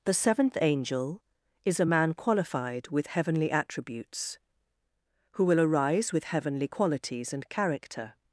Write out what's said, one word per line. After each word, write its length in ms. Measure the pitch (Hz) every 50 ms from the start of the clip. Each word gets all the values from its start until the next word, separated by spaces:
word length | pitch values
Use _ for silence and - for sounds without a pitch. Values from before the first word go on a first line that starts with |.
| _
The 120 | 196 190
seventh 420 | - - 233 220 - 269 262 - -
angel 600 | 160 156 147 139 127 - 131 127 127 139 170 - _ _ _ _ _ _ _ _ _
is 160 | 196 170 -
a 60 | 180
man 300 | 160 165 160 160 160 160
qualified 760 | - - 233 220 202 170 - - 135 123 123 123 123 -
with 200 | - 143 147 143
heavenly 440 | - - 175 151 170 160 160 156 147
attributes, 880 | 143 156 - - - - 135 - 117 117 - _ - - - - - _ _ _ _ _ _ _ _ _ _ _ _ _ _ _ _ _ _ _ _
who 100 | - 190
will 160 | 180 170 165
arise 540 | 165 156 160 147 139 143 160 202 226 - -
with 100 | 160 -
heavenly 460 | - - 156 143 151 139 139 139 -
qualities 640 | - - 208 175 151 131 - - 131 120 120 - -
and 160 | 139 131 _
character. 640 | - 214 208 175 147 - - - - - 113 107 - _ _ _